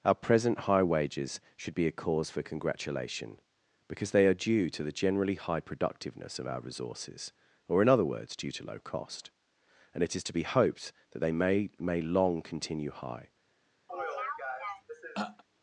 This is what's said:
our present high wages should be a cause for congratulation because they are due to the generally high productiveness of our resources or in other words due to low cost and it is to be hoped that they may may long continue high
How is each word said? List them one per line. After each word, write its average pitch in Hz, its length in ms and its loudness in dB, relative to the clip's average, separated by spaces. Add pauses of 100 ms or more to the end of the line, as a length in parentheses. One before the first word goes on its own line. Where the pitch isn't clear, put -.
our 98 120 6
present 117 460 4
high 98 200 6
wages 76 580 0 (160)
should - 200 -8
be 85 100 2
a 78 60 2
cause 78 400 -2
for 73 100 -6
congratulation 69 960 -6 (480)
because - 220 -6
they 98 160 8
are 95 80 8
due 95 380 2
to - 120 -6
the 76 80 -2
generally 98 440 2
high 82 240 -2
productiveness - 800 -6
of 64 80 -6
our 64 120 -4
resources - 720 -10 (360)
or 90 160 4
in 117 60 8
other 120 160 6
words 57 300 -6
due 71 160 -8
to - 140 -12
low 53 140 -10
cost - 500 -10 (640)
and - 80 -2
it 85 140 0
is 92 80 -4
to - 100 -8
be 85 80 0
hoped - 500 2 (200)
that - 80 -10
they 80 120 0
may 92 460 2
may 87 240 -2
long 87 400 2
continue 78 480 -6
high 64 400 -10 (2250)